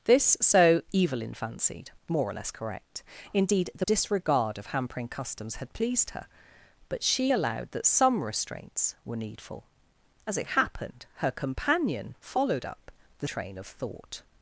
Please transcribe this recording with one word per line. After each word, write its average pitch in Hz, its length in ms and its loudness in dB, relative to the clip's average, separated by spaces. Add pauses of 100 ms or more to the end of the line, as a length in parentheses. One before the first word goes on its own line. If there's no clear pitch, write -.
This, 254 360 6
so 170 400 8 (140)
Evelyn 127 400 2
fancied, - 560 -4 (180)
more 147 180 2
or 98 60 -4
less 90 160 -8
correct. - 540 -8 (280)
Indeed, 190 440 2
the 190 100 -2
disregard 156 800 2
of 101 100 -12
hampering 123 400 -4
customs - 480 -8
had - 180 -10
pleased 240 360 0
her, - 180 -10 (600)
but - 140 -4
she 262 300 2
allowed 120 420 0
that - 140 -4
some 254 360 4
restraints - 760 -6 (100)
were 117 100 -4
needful. 110 480 -8 (640)
As 202 80 -4
it - 120 -4
happened, - 580 -4 (100)
her 139 160 -2
companion 139 880 -2
followed 240 460 -2
up - 260 -14 (280)
the 131 80 -4
train 95 340 -6
of 92 80 -10
thought. - 560 -10 (200)